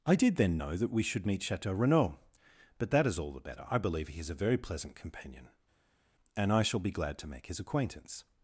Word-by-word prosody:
"I 175 Hz, +4 st, +7 dB
did 240 Hz, -1 st, +5 dB
then 85 Hz, -4 st, +4 dB
know 80 Hz, +1 st, -4 dB
that 120 Hz, +3 st, -1 dB
we 115 Hz, -1 st, +2 dB
should 110 Hz, -, -2 dB
meet 100 Hz, -2 st, 0 dB
Chateau 95 Hz, 0 st, -3 dB
Renaud." 125 Hz, -, +4 dB, 0.6 s
"But -, -, -4 dB
that -, -, +6 dB
is -, -, 0 dB
all 75 Hz, -1 st, -6 dB
the 65 Hz, -, -12 dB
better. -, -, -13 dB
I -, -, +2 dB
believe 80 Hz, -2 st, -3 dB
he 80 Hz, +2 st, -12 dB
is 80 Hz, 0 st, -8 dB
a 85 Hz, -, -6 dB
very 115 Hz, +5 st, +2 dB
pleasant -, -, -9 dB
companion, 65 Hz, -2 st, -15 dB, 0.9 s
and 100 Hz, 0 st, +2 dB
I 110 Hz, 0 st, +6 dB
shall 110 Hz, -, +1 dB
be 100 Hz, -, -2 dB
glad 75 Hz, -4 st, -4 dB
to 80 Hz, -, -10 dB
make 65 Hz, -4 st, -13 dB
his -, -, -7 dB
acquaintance." -, -, -4 dB
95 Hz, 235 wpm, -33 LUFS, 75-110 Hz, 0.9 s, I